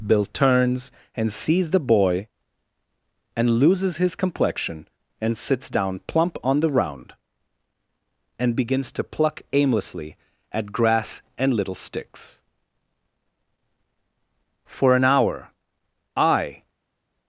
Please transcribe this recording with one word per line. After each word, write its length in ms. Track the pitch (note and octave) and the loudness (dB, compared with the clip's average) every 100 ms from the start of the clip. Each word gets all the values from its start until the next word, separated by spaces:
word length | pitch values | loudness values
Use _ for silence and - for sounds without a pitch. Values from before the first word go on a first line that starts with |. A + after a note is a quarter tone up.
Bill 200 | G#2+ G#2+ | 4 2
turns 640 | G2+ - C3+ B2+ B2 B2+ - _ _ | 2 0 2 4 2 -2 -6 _ _
and 160 | - A2+ | -4 -4
sees 380 | - - F3 E3 | -2 0 0 2
the 100 | F3+ | 0
boy, 480 | C3 G#2+ F#2+ F2+ G#2+ _ _ _ _ _ _ _ _ _ _ | 4 4 4 0 -4 _ _ _ _ _ _ _ _ _ _
and 240 | - A#2+ A#2 | -2 0 4
loses 380 | D3 F#3 F#3 E3 | 4 2 -2 -2
his 180 | F3+ | -4
complexion 720 | - F#3 - G2+ - - D#2+ E2 _ _ _ | -2 -4 0 -2 0 -8 -10 -16 _ _ _
and 160 | A2+ A2+ | -4 -2
sits 320 | - C3 - | -2 -2 -2
down 320 | A#2+ G2 F#2+ - | -2 -2 -6 -4
plump 300 | E3 E3+ - | -2 -2 -2
on 200 | B2+ C#3 | -2 0
the 80 | D#3+ | 0
round 440 | C3+ E2 C#2 B1 - _ _ _ _ _ _ _ _ _ _ _ - | 0 -2 -8 -16 -20 _ _ _ _ _ _ _ _ _ _ _ -2
and 160 | B2 A#2 | -2 0
begins 360 | A#2+ C3 C3 | 0 -2 -2
to 100 | - | -4
pluck 400 | - - D#3 - - | -6 -2 -2 -2 -2
aimlessly 600 | C#3+ C#3+ A2+ - F2+ D#2 - _ _ _ | 0 2 2 -2 -8 -10 -14 _ _ _
at 200 | A2+ G#2 | -6 -4
grass 500 | G#2+ A2+ A2+ G#2+ - _ - | 0 2 2 -2 -12 _ -2
and 160 | C3+ | 0
little 220 | A#2 F#2+ F#2+ | 0 -2 -6
sticks. 680 | - - - - - - _ _ _ _ _ _ _ _ _ _ _ _ _ _ _ _ _ _ _ _ _ _ _ | -6 -8 -10 -16 -16 -18 _ _ _ _ _ _ _ _ _ _ _ _ _ _ _ _ _ _ _ _ _ _ _
For 300 | - C3 B2+ | 0 4 4
an 80 | |
hour 480 | C3 C#3 G#2+ C#2+ - _ _ _ _ _ _ - | 4 4 2 -2 -12 _ _ _ _ _ _ 0
I 480 | D#3+ B2+ D#2 C2+ _ _ _ _ _ _ | 2 2 -2 -10 _ _ _ _ _ _